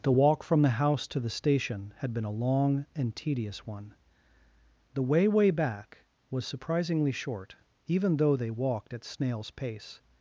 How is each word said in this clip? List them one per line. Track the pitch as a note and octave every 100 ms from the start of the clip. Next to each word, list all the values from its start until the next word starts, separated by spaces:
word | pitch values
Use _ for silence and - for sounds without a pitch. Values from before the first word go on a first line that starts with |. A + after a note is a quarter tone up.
The | C#3
walk | B2+ C#3+ D3+
from | - D#3
the | D3 A#2
house | D3 D3 -
to | C#3+
the | A#2
station | - D3+ C#3 - G#2 G2+ -
had | B2
been | A2+
a | G#2+
long | G#2+ B2 C3+ C#3 C#3 C#3+ D#3
and | B2
tedious | - D#3 C3 G#2 - -
one. | G#2 G#2 - _ _ _ _ _ _ _ _ _
The | C#3
way | B2+ D#3 G3+
way | G#3 G3+
back | D#3+ C#3+ G#2 - - _ _ _
was | C3 -
surprisingly | C3+ - E3 E3+ D#3+ D3
short, | B2 - G#2+ F#2+ - _ _ -
even | F3+ G3 D3
though | D3+ C3+
they | A#2
walked | A2+ C3 A2+ -
at | A#2
snail's | - - C3 A2+ G#2
pace. | - C3 G#2+ - - _ _